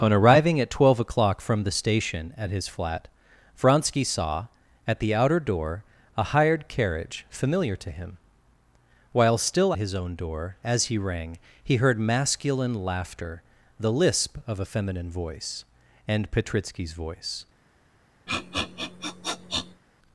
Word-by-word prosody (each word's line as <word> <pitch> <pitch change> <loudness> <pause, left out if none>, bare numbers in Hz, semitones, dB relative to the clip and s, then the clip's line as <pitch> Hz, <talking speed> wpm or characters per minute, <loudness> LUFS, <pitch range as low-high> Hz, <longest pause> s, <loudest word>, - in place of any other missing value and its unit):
On 110 -1 +5
arriving 135 +10 +8
at 120 - 0
twelve 135 -3 +6
o'clock 105 -3 +1
from 115 -3 0
the 100 -1 -2
station 95 -6 0
at 105 -3 -6
his 95 -2 -3
flat, 85 -7 -6 0.5
Vronsky 140 +1 +4
saw, 80 -1 -2 0.4
at 110 - 0
the 110 -1 0
outer 130 +10 +4
door, 85 - -4 0.3
a - - +2
hired 150 +1 +3
carriage 85 -10 -3
familiar 155 - -1
to - - -11
him. 90 +3 -13 0.9
While 115 -1 +5
still 185 +9 +3
his 100 -2 -4
own 90 -2 -5
door, 85 +2 -8
as 120 0 +2
he 120 -2 -2
rang, 85 -5 -5 0.2
he 135 - +2
heard 125 -3 +4
masculine 125 0 0
laughter, 85 -2 -7 0.4
the 110 0 0
lisp 155 +2 +3
of 110 -3 -4
a 95 - -4
feminine 95 -5 -5
voice, 85 -7 -7 0.4
and 105 -2 -1
Petritsky's 85 -3 -3
voice. 85 +2 -7
105 Hz, 130 wpm, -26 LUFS, 90-125 Hz, 0.9 s, arriving